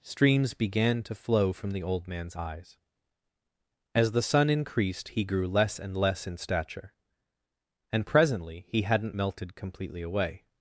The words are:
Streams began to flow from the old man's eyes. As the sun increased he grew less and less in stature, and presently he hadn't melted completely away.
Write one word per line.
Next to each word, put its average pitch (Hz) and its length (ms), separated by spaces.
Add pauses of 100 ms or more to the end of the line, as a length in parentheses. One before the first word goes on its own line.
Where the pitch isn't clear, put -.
Streams 139 520
began 110 500
to - 120
flow 104 380
from 101 180
the 98 120
old 90 240
man's 85 280
eyes. 85 460 (1160)
As 113 180
the 117 100
sun 147 260
increased 127 600
he 110 160
grew 95 240
less 104 300
and 95 180
less 95 300
in 87 100
stature, - 580 (960)
and 110 160
presently 98 640
he 110 140
hadn't 104 340
melted 98 400
completely 92 480
away. 92 420 (160)